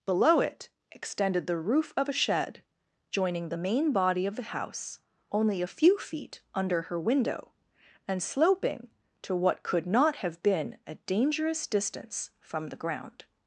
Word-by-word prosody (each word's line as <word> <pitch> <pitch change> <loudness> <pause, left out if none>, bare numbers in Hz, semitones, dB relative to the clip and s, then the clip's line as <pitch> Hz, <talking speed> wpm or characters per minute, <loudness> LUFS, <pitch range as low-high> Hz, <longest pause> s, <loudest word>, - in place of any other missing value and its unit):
Below 195 - +6
it - - -2 0.2
extended 190 -3 -2
the 175 -1 0
roof 250 - +1
of 275 +1 +1
a - - 0
shed, - - +1 0.5
joining 175 -3 -1
the 170 - -4
main 235 - +1
body 185 -3 +2
of 200 +2 -3
the 250 - -5
house 215 - -6 0.3
only 210 -3 +2
a 180 - -1
few 345 - +5
feet 310 -7 -9
under 185 -3 0
her 170 +1 -4
window 240 - 0 0.5
and 190 -2 -2
sloping 360 - +2 0.3
to 185 - -2
what 180 +1 +2
could 175 -1 -1
not 280 - +4
have 175 - -5
been 195 -7 +1
a 155 - -9
dangerous 305 +9 +1
distance 205 -1 -3
from - - -6
the - - -10
ground. - - -6
200 Hz, 160 wpm, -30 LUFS, 180-280 Hz, 0.5 s, Below